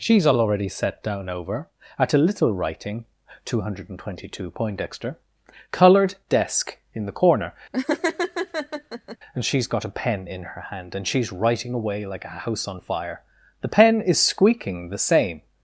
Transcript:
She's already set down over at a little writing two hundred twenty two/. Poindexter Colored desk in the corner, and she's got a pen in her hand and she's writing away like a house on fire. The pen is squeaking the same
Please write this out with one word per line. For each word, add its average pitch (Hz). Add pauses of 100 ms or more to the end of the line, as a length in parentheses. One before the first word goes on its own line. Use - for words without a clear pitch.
She's 214
already 107
set -
down 98
over 90 (320)
at 135
a 143
little 170
writing 98 (400)
two 113
hundred 95
twenty 92
two/. 90
Poindexter 110 (520)
Colored 190 (120)
desk - (200)
in 110
the 98
corner, 123 (1800)
and 123
she's 131
got 107
a 107
pen 98
in 92
her 87
hand 90
and 95
she's 127
writing 117
away 107
like 95
a 90
house 113
on 92
fire. 87 (380)
The -
pen 226
is 185
squeaking 101
the 95
same 104 (220)